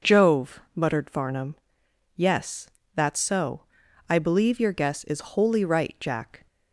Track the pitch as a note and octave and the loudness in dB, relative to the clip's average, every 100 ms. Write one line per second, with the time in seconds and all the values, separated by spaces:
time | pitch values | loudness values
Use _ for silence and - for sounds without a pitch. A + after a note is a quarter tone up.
0 | - G#3 F#3 C#3+ B2 - _ - D#3+ D3+ | 6 6 6 4 -2 -14 _ -2 0 0
1 | C#3+ D3+ C3 C3 C3+ - _ _ _ _ | -4 -6 -6 -6 -8 -12 _ _ _ _
2 | _ - F3+ D3+ - - - _ _ - | _ -2 0 0 -4 -14 -16 _ _ -2
3 | D3 - - F#3+ C#3+ - _ _ _ _ | -2 -2 -2 -2 -2 -6 _ _ _ _
4 | - E3 D#3+ F3+ A3 A#3+ A3 F3+ C#3+ D3+ | 0 0 2 2 2 0 -2 0 -4 -4
5 | - D3+ - - A3 A3+ F3+ E3 D3 - | -8 -8 -6 -2 0 0 0 0 -2 -6
6 | - A#2 - - _ _ _ | -6 -6 -8 -20 _ _ _